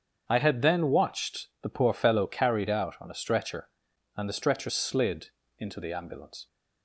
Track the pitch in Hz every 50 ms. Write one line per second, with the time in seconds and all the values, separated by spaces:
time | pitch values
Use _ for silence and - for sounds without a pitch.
0 | _ _ _ _ _ _ 120 123 135 156 139 120 120 151 175 175 165 139 135 175
1 | 190 - - - - - - - - _ _ _ - 113 _ - 131 117 104 -
2 | - 117 110 107 98 - - - 131 123 117 107 98 101 104 107 98 85 - -
3 | - 85 - - - - 113 110 - - - - - _ _ _ _ _ _ _
4 | _ _ _ - 101 101 101 - - 147 135 - - 117 - - - - - 131
5 | 123 101 85 80 - - _ _ _ _ _ _ 110 101 - 98 85 82 85 87
6 | 87 80 - 71 73 - - - - _ _ _ _ _ _ _